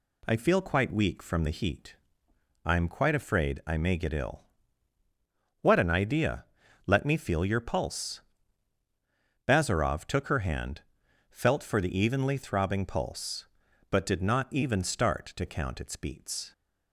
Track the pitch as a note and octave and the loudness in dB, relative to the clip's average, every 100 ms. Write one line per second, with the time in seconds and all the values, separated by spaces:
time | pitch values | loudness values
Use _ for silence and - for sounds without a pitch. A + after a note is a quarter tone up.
0 | _ _ - A2+ - F#3+ F#3 C#3+ B2 G#2 | _ _ -2 0 2 2 2 0 2 2
1 | G2+ C2 - E2+ D2+ D#2 D#2+ C2+ - - | 0 0 -4 0 0 0 -4 -4 -14 -20
2 | _ _ _ _ _ _ D#2+ F2 E2+ - | _ _ _ _ _ _ 0 2 2 0
3 | C#3+ D3 - F#2+ C#2+ C2+ - D#2+ E2+ F2 | 0 0 0 2 2 -2 -2 0 0 0
4 | E2 D2+ G#1+ - _ _ _ _ _ _ | 0 -2 -4 -8 _ _ _ _ _ _
5 | _ _ _ _ _ _ F#3 G#3 F2+ E2+ | _ _ _ _ _ _ 4 6 4 2
6 | G#2 D3+ C3 A#1+ - _ _ _ - G2+ | 2 0 -2 -4 -14 _ _ _ 2 2
7 | C#3+ D#3+ - D#2+ F#2+ A#2 A#2 F#3 D#3 - | 4 -2 0 0 2 0 0 -2 -2 -6
8 | - - _ _ _ _ _ _ _ _ | -10 -12 _ _ _ _ _ _ _ _
9 | _ _ _ _ - C#3+ C#3+ E2+ C#2 D2+ | _ _ _ _ 2 4 4 2 2 -2
10 | - C#3 - C#3 F#2+ C#2 B1 C#2+ _ _ | -2 -4 0 -2 0 -4 -4 -10 _ _
11 | _ _ _ - B2 C#3+ - A2 F2+ F#2+ | _ _ _ 0 2 2 0 -2 0 2
12 | G#2+ C3+ C3+ C#3 - G2+ F#2+ G2 F#2 - | 2 2 -2 -4 -2 -2 0 -2 -2 -4
13 | B1 - - - - _ _ _ _ G2 | -6 -8 -10 -10 -14 _ _ _ _ -2
14 | - F#2 F#2 B2+ C3 C#3+ C#3 G2+ F2+ - | 0 -2 2 0 0 -2 0 0 -2 0
15 | A2+ - - - F2 - C2+ - - - | 0 0 -8 -8 -6 -4 -6 -6 -12 -8
16 | D2+ - - - - _ _ _ _ | -8 -10 -10 -10 -10 _ _ _ _